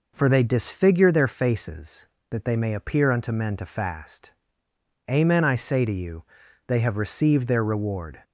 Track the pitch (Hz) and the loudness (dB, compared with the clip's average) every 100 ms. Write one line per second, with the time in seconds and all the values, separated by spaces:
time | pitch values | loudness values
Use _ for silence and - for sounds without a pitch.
0 | _ - 139 131 120 123 - - 190 180 | _ 0 2 4 2 0 -2 2 2 6
1 | 185 160 135 - 127 110 - 78 76 - | 4 4 0 0 -2 -2 -4 -10 -14 -14
2 | - _ _ 113 120 117 113 104 - 151 | -18 _ _ -6 -2 -2 -2 -4 -2 0
3 | 143 120 117 113 110 101 92 - 98 78 | 2 2 -2 -4 -4 -6 -8 -6 -6 -8
4 | 76 - - _ _ _ _ _ _ _ | -14 -16 -18 _ _ _ _ _ _ _
5 | - 135 165 170 151 127 - 135 117 95 | -2 2 4 4 2 0 0 0 0 -2
6 | 87 82 _ _ _ _ - 120 113 101 | -6 -10 _ _ _ _ -4 0 0 -2
7 | 104 - 151 147 123 120 110 107 104 98 | -4 0 2 2 2 0 0 -2 -4 -6
8 | 82 76 _ | -10 -16 _